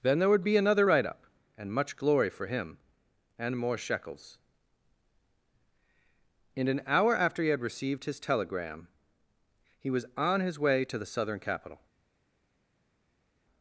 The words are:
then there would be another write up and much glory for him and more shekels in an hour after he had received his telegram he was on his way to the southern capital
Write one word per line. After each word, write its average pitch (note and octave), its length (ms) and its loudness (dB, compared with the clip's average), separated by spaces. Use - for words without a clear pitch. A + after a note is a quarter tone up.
then C#3 160 2
there F#3+ 100 4
would G3+ 140 4
be G#3 140 4
another G3+ 300 4
write D3 220 4
up - 180 -10
and G#2 160 -8
much C#3 240 -2
glory C#3 320 4
for F#2+ 180 -6
him F#2+ 320 -6
and B2 200 -4
more A#2+ 200 -2
shekels - 640 -8
in C3 120 0
an C3+ 200 -2
hour G3+ 300 2
after E3+ 260 0
he D#3 60 2
had C#3+ 120 0
received C3+ 440 -6
his D3 140 -6
telegram F2 720 -4
he C3+ 100 -4
was B2 140 0
on F3 240 0
his F3+ 180 -4
way C3+ 260 2
to B2+ 140 -6
the G#2 80 -6
southern G#2+ 320 -4
capital F2 420 -8